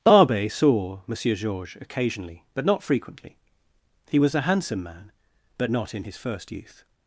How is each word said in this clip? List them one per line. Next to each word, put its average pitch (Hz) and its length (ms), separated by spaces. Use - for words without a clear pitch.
Barbe 127 460
saw 98 560
Monsieur 95 300
Georges 92 440
occasionally, 101 640
but 131 100
not 196 160
frequently. - 560
He 151 80
was 143 180
a 147 80
handsome 156 400
man, 87 300
but 120 120
not 113 240
in 98 100
his 101 140
first 110 360
youth. - 320